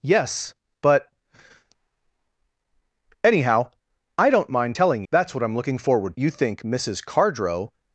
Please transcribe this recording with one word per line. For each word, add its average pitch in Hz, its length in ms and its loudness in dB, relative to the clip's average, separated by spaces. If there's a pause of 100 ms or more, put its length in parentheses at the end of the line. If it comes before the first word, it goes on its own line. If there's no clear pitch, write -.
"Yes, 156 520 -2 (260)
but" 143 300 2 (2000)
"Anyhow, 127 460 2 (480)
I 202 140 4
don't - 180 2
mind 120 260 -2
telling 143 380 0
that's 170 240 0
what 120 80 -2
I'm 110 120 -2
looking 127 220 -4
forward 107 400 0
you 143 120 -2
think 113 360 -4
Missus 113 340 -6
Cardrow 117 720 -2 (220)